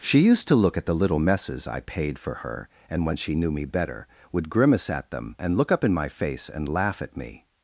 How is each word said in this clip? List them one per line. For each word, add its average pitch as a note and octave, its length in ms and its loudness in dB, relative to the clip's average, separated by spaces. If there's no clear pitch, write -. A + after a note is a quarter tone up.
She - 160 4
used A3+ 280 6
to D#3 80 6
look G2 220 4
at E2+ 100 -4
the F2 80 2
little E2 240 2
messes D#2+ 500 0
I B1 140 -8
paid D2+ 360 -6
for B1 180 -8
her, A1+ 340 -10
and E2 180 -2
when D#2+ 120 -2
she D#2 180 -4
knew E2 160 0
me D2 140 -4
better C#2 420 -6
would E2 160 -2
grimace B2 400 4
at D2 220 -6
them, A1+ 280 -8
and F2 200 0
look D3 120 0
up - 140 2
in G#2+ 80 2
my D#2 160 0
face C#2+ 400 -6
and D2 200 -6
laugh F#2 340 -2
at - 160 -10
me. A1+ 260 -12